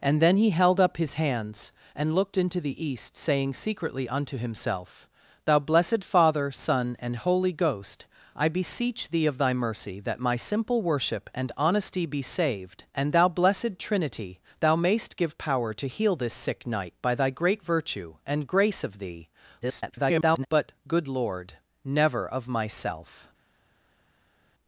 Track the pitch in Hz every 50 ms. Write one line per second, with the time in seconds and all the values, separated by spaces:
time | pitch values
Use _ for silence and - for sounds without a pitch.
0 | - 135 151 151 156 170 185 202 220 220 165 165 185 180 185 185 185 175 - -
1 | 165 143 - - 160 147 127 117 107 107 107 - - - _ _ - - _ -
2 | 151 156 156 180 196 _ - 190 180 180 - 180 147 147 123 - 160 151 131 117
3 | - - _ - - - 143 139 135 139 135 - - 220 214 - 175 147 113 131
4 | 131 - 131 143 147 - 143 120 117 120 110 - - 123 98 90 90 - - -
5 | - _ _ _ _ _ _ _ _ - 151 151 143 147 160 165 170 - - -
6 | - - - 180 165 160 147 151 143 139 135 - - - 143 127 123 123 120 -
7 | 123 120 120 113 - 175 180 185 185 185 170 147 180 156 117 98 101 - - _
8 | - _ _ - - - _ - 151 165 151 185 185 - - - 240 247 233 -
9 | - - 165 165 156 151 131 123 143 127 127 127 123 113 110 - - 104 92 101
10 | 98 120 107 - 127 123 123 120 - - 208 220 214 - 247 233 190 175 151 135
11 | - - 113 101 _ - - - 131 127 - - 147 165 190 208 196 - - 185
12 | 170 147 135 143 127 - - - 170 143 110 98 92 90 - - - _ _ 139
13 | 139 147 147 170 175 180 160 180 175 190 202 - - 233 185 - - - 214 196
14 | 170 135 - - 104 90 92 _ _ _ - _ - 156 160 170 170 180 208 226
15 | - - - - 175 156 - - - 156 139 127 120 110 107 - - 131 - -
16 | 220 208 180 131 127 117 - - - 143 113 _ - 123 113 104 92 87 _ _
17 | - 123 123 120 139 135 131 - 165 180 214 214 - 170 170 160 156 - - 104
18 | 87 80 78 - _ - 147 151 143 - - 190 202 220 - - - 113 98 101
19 | 98 90 85 82 82 _ _ _ - - - _ - 127 - - - - - -
20 | 139 135 160 160 156 160 165 139 135 _ 160 151 - - _ _ _ 135 156 170
21 | 156 135 135 131 123 107 92 92 90 90 - _ _ _ _ _ _ 135 139 147
22 | 151 156 127 117 92 - - 131 117 123 123 113 110 107 - - - 113 85 80
23 | 87 - - - - _ _ _ _ _ _ _ _ _ _ _ _ _ _ _
24 | _ _ _ _ _ _ _ _ _ _ _ _ _